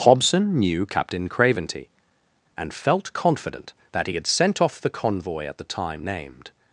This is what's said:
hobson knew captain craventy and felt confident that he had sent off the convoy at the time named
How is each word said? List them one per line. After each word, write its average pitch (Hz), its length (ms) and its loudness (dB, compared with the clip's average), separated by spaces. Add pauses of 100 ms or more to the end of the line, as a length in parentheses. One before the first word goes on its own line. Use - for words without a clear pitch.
hobson 175 560 6
knew 92 300 2
captain 90 420 -4
craventy 90 560 0 (720)
and 82 160 -6
felt - 400 0
confident - 580 -2 (200)
that 87 160 -2
he 90 80 -4
had 80 120 -4
sent - 340 -2
off 160 200 0
the 143 100 -2
convoy 87 540 -4
at 71 140 -10
the - 60 -14
time 80 440 -8
named 71 460 -10 (220)